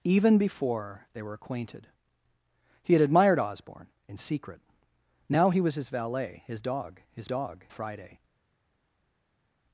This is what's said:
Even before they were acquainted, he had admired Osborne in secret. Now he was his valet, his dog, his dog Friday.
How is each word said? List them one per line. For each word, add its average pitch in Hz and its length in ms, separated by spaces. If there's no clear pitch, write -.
Even 202 360
before 117 720
they 113 80
were 104 140
acquainted, 117 520
he - 120
had 156 100
admired 175 340
Osborne 104 520
in 98 100
secret. - 420
Now 170 220
he 185 100
was 165 140
his 143 140
valet, 117 580
his 113 140
dog, 120 400
his 110 160
dog 123 440
Friday. 104 500